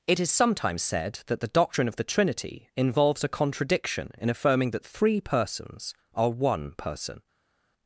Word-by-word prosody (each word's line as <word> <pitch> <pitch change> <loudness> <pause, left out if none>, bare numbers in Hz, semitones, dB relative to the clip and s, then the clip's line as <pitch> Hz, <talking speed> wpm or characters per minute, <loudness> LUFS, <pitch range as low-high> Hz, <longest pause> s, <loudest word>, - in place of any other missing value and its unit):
It 175 +2 +4
is 175 -2 +2
sometimes 150 - +3
said - - -2
that - - -2
the 115 - -2
doctrine 145 0 +3
of 115 - -5
the - - -2
Trinity 205 -4 -1
involves 145 +4 +3
a 145 - 0
contradiction 145 +4 -1
in 115 - -2
affirming 130 0 +2
that 110 - -6
three 215 -1 +1
Persons - - -3 0.2
are 115 +1 +3
one 115 - -1
Person. - - -8
140 Hz, 160 wpm, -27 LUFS, 115-175 Hz, 0.2 s, It